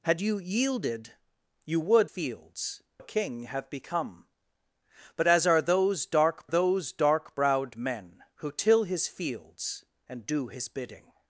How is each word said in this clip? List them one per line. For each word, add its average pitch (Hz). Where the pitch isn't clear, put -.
Had 170
you 208
yielded, 185
you 160
would, 196
fields -
a -
king, 131
have 135
become 135
but 165
as 170
are 165
those 185
dark 160
those 180
dark 151
browed 135
men 113
who 147
till 220
his 175
fields 110
and 123
do 143
his 107
bidding. 117